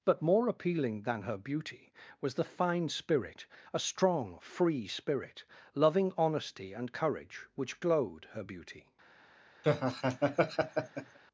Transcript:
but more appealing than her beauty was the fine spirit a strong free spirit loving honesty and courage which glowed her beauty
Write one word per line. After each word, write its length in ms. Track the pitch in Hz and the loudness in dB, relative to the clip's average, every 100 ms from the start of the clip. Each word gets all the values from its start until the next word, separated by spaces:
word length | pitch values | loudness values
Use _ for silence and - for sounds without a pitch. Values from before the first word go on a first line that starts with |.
but 180 | - 139 | 4 4
more 260 | 156 202 240 | 4 4 4
appealing 560 | - 175 165 127 107 | 0 -2 0 0 0
than 200 | 107 117 | -2 -2
her 140 | 98 101 | -2 -6
beauty 560 | 117 147 - - - - - - | -4 -4 -4 -14 -20 -20 -20 -6
was 120 | 139 | -4
the 100 | 143 | -2
fine 460 | 160 - 180 175 160 | -4 0 0 2 -2
spirit 560 | - - 151 85 - - - - | -4 0 0 0 -12 -20 -20 -8
a 80 | - | -6
strong 600 | - - 185 170 101 85 | -4 2 2 2 -4 -10
free 480 | - - 175 143 98 | -16 0 2 2 -4
spirit 580 | - - 135 - - - - - | -6 -2 -2 -4 -14 -20 -20 -10
loving 360 | 139 156 175 190 180 | 4 4 4 0 2
honesty 560 | 160 151 - - 95 | 2 0 -4 -12 -12
and 220 | 104 123 | -8 -8
courage 540 | - 160 90 73 - - - | -2 -2 -2 -8 -16 -14 -8
which 260 | 131 - | -8 -4
glowed 500 | 175 160 107 80 - | 2 2 2 -6 -14
her 100 | 113 | -12
beauty 500 | 101 92 76 - _ _ - - - - - - 151 - 131 - 135 131 147 143 151 - 156 - 156 - - - - | -10 -12 -12 -18 _ _ -20 -20 -20 -20 -20 -2 0 2 0 0 -2 2 2 4 2 2 0 -2 -4 -12 -12 -20 -20